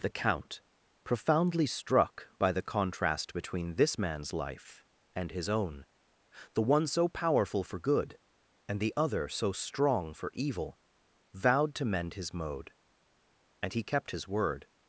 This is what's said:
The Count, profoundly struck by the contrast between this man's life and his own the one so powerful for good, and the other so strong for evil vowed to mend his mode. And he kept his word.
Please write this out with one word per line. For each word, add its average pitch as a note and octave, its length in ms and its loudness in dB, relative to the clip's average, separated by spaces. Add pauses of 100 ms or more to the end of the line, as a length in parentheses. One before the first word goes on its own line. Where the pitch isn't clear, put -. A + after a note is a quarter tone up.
The G2 80 0
Count, - 520 -2 (420)
profoundly E3 640 2
struck - 600 2 (120)
by F#2+ 120 4
the F2+ 120 0
contrast F2+ 720 0
between E2+ 420 -4
this C3 220 2
man's D#2 360 -2
life C#2+ 500 -6 (320)
and F2 160 -4
his E2+ 160 -4
own F#2 380 -2 (680)
the A2+ 80 2
one D3 260 4
so E3+ 200 2
powerful B2 560 2
for - 160 -6
good, B2 380 0 (500)
and G2+ 120 -4
the G#2+ 180 0
other G2 300 0
so G2+ 240 -2
strong G#2 640 0
for - 200 -8
evil F#2 460 -4 (540)
vowed C3 420 2
to C#3+ 100 -2
mend E2+ 300 0
his F2+ 180 -8
mode. D2+ 380 -4 (920)
And F#2+ 120 -6
he A#2 80 0
kept - 300 -2
his E2+ 140 -6
word. F#2 420 0 (200)